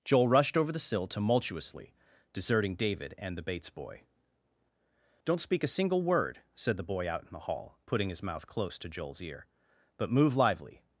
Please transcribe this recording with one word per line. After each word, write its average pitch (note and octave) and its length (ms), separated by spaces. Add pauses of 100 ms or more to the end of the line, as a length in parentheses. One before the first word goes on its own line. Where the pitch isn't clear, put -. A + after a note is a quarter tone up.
Joel B2+ 240
rushed C3+ 300
over D#3 140
the D#3+ 80
sill G2 280
tumultuously, G#2 840 (400)
deserting G2+ 420
David G2+ 420
and F2+ 200
the E2 40
Bates F2 280
boy. - 340 (1200)
"Don't E3 160
speak - 220
a D3 40
single F#3 340
word," D#3 400 (140)
said A2+ 220
the F#2+ 60
boy F2+ 260
out D#2+ 140
in - 80
the E2+ 80
hall, - 460
putting G2+ 240
his F2 140
mouth E2+ 240
close - 320
to F2+ 100
Joel's D#2 320
ear, D2 260 (500)
"but F#2+ 140
move C#3 240
lively." G2+ 480 (160)